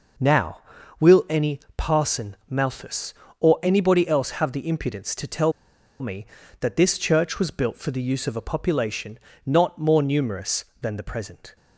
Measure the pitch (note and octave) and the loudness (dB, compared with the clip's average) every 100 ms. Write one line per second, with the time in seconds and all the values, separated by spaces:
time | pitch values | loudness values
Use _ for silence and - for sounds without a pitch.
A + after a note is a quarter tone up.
0 | _ _ C3 D3 D#2+ - - - - - | _ _ 2 2 0 -10 -20 -20 -20 4
1 | D#3+ F#3 - D#3 D3+ C#3+ - - - D#3 | 8 8 6 -2 -2 -6 -10 -8 0 0
2 | D3 - G#2 G2 _ C3+ C3+ - - - | 0 -4 -8 -14 _ -2 -2 -4 -12 -10
3 | - - - _ D#3+ D#3+ F#3 G3 F#3 F3+ | -12 -16 -20 _ 4 4 2 2 4 2
4 | E3+ G3 - - D3+ C3+ D#3+ D#3+ C3 G2 | 2 0 -2 -4 -4 -2 -4 -4 -4 -6
5 | - - C3 - D#3+ - _ _ _ _ | -10 -10 -10 -2 -2 -2 _ _ _ _
6 | B2+ F#2+ - - - - B2 - F3+ - | -10 -10 -14 -20 -20 -6 -4 2 2 0
7 | - D#3+ E3+ - F3+ - A#2+ - - B2+ | 0 0 0 -4 -6 -2 -4 -4 -6 -4
8 | B2 C3 - A2+ - D#3+ - D3 A2 - | -4 -4 -4 -6 -6 -4 -2 -2 -2 -6
9 | G#2+ A2+ - - - D3+ F3 - D#3 D#3 | -12 -16 -20 -12 2 2 2 0 2 4
10 | C#3+ D3 B2+ F#2+ F#2+ - - _ A2+ G#2+ | 4 0 -2 -6 -6 -8 -8 _ -6 -6
11 | - A#2+ G2+ F2 - - _ | -8 -8 -10 -14 -20 -20 _